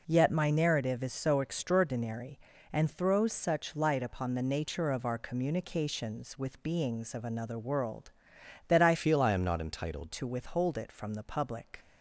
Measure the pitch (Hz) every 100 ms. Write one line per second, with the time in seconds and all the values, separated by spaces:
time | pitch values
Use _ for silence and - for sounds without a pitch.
0 | - 165 160 156 151 147 170 156 127 120
1 | 127 - 160 143 135 - - 185 165 123
2 | 113 113 127 143 - - - - 160 -
3 | 185 202 226 - - 156 - 147 151 135
4 | 120 - 123 123 127 143 151 - 160 131
5 | 123 117 - 123 131 170 - 170 151 -
6 | 113 113 120 - 135 - 156 170 135 113
7 | 113 120 117 113 113 117 117 143 117 110
8 | - _ - - - - - 170 170 165
9 | 175 147 123 95 90 85 80 - 85 76
10 | - - 127 123 - 175 180 120 - -
11 | 107 107 - 156 135 113 - - - -